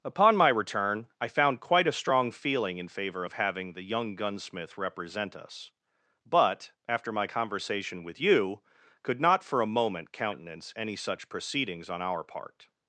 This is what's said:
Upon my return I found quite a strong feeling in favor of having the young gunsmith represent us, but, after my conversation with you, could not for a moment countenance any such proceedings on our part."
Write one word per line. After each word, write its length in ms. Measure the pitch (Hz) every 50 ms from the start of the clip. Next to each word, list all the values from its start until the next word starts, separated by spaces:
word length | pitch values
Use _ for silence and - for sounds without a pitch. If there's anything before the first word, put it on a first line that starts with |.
| _
Upon 320 | 135 - - 202 220 220
my 140 | 196 170 147
return 580 | 123 110 104 - - 107 98 101 104 107 117 _ _ _
I 80 | 123
found 320 | 117 - 147 147 143 135 135
quite 280 | - - 175 180 180
a 40 | 160
strong 400 | 135 - - - 135 131 127 120
feeling 460 | - - - 143 135 127 110 92 90
in 100 | 90 90
favor 380 | 87 - 101 98 98 87 92 90
of 100 | 85 -
having 400 | - 107 98 87 92 92 92 82
the 80 | 90
young 340 | 95 95 110 117 117 110 98
gunsmith 600 | 92 107 104 101 98 - - - 90 85 - -
represent 580 | - 95 92 - 92 87 85 85 107 104 95 -
us, 360 | - - - - - - - _ _ _ _ _ _ _ _ _ _ _
but, 480 | 110 - 175 135 95 101 - - - _ _ _
after 240 | - 117 117 - 117
my 140 | 110 107
conversation 800 | 101 95 - 120 117 104 101 95 - - 107 101 95 - - 90
with 160 | 82 85 82 -
you, 420 | 147 202 190 123 98 92 101 - _ _ _ _ _ _ _ _
could 180 | - - 123 123
not 220 | 156 170 185 185 -
for 160 | - - 123
a 60 | 113
moment 440 | 107 110 120 117 110 92 85 78 _
countenance 600 | - - 120 107 101 69 80 85 80 80 - - -
any 220 | 110 110 110 101
such 320 | 92 - 104 95 - - _
proceedings 600 | - 92 - - - 139 135 104 87 85 82 -
on 120 | 87 87
our 240 | 90 92 90 82 80
part." 420 | - - 76 - - _ _ - _ _ _ _